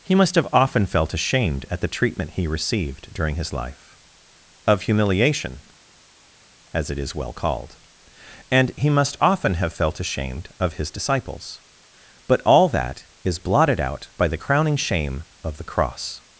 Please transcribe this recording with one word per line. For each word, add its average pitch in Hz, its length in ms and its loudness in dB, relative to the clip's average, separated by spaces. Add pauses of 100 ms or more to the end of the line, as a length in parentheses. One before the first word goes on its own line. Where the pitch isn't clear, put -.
He 185 120 2
must 190 200 4
have 151 160 4
often 127 340 4
felt 80 280 0
ashamed 78 560 0
at 87 120 -4
the 92 60 -2
treatment - 440 -2
He 87 160 -2
received 78 640 -4
during 78 220 -2
His 78 180 -6
life 62 340 -8 (800)
of 104 160 2
humiliation, 104 760 0 (1160)
as 78 160 -2
it 69 100 -4
is 69 160 -6
well 64 160 -6
called; 65 460 -4 (760)
and 127 240 4
He 147 140 2
must 143 300 2
often 156 360 2
have 82 160 -2
felt 78 280 -2
ashamed 67 500 -6 (100)
of 87 140 0
His - 180 -6
disciples: - 720 -6 (640)
but 127 160 4
all 156 280 6
that 65 360 -4 (160)
is 87 160 -2
blotted 117 440 2
out 67 340 -4
by 85 140 2
the 80 80 -2
crowning 147 400 0
shame 73 480 -2 (200)
of 76 140 -6
the 76 60 -12
cross. - 580 -4 (180)